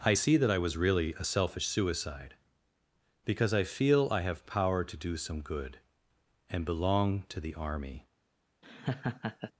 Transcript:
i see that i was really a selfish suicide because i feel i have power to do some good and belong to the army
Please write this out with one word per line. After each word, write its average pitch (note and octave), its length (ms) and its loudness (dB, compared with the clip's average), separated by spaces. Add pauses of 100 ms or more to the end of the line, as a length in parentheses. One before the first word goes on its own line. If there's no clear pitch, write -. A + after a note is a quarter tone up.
i G#2+ 120 6
see D3 240 4
that B2+ 140 4
i F#2+ 80 4
was E2+ 180 0
really F2 380 2
a F2+ 100 -8
selfish - 420 -2
suicide D#2+ 680 -4 (880)
because G#2+ 260 2
i G2+ 120 2
feel C#3 480 4
i F#2+ 100 2
have F2+ 240 -2
power F#2+ 380 2
to E2 140 -8
do E2+ 200 -4
some D#2 240 -6
good C#2+ 380 -6 (720)
and E2+ 140 -2
belong G2 640 2
to - 100 -8
the D#2+ 160 -8
army D2 520 -6 (1500)